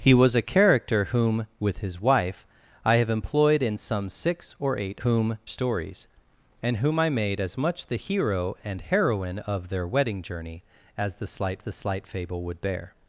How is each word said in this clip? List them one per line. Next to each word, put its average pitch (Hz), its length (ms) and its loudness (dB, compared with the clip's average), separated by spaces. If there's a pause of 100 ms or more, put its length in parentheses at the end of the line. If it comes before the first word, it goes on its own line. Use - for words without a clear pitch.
He 131 140 8
was 123 200 6
a 120 60 4
character 135 640 4
whom, 113 400 0 (140)
with 104 200 0
his 90 220 -6
wife, 104 420 0 (400)
I 113 120 4
have 120 160 2
employed 147 500 4
in 110 160 0
some 101 320 -4
six - 500 -4
or 135 160 -2
eight 98 240 -6
whom 113 480 2
stories, 90 640 -6 (540)
and 120 160 -2
whom 151 220 0
I 160 100 2
made 104 320 0
as 95 160 -4
much 156 300 -4
the 127 80 -4
hero 104 680 -2
and 98 180 -6
heroine 104 580 0
of 95 300 -6
'Their 92 180 -2
Wedding 107 340 -2
Journey' 82 420 -10 (320)
as 104 200 -4
the - 100 -8
slight 95 380 -4
the 107 100 -8
slight 98 380 -6
fable 90 380 -6
would 87 180 -8
bear. 92 320 -4 (140)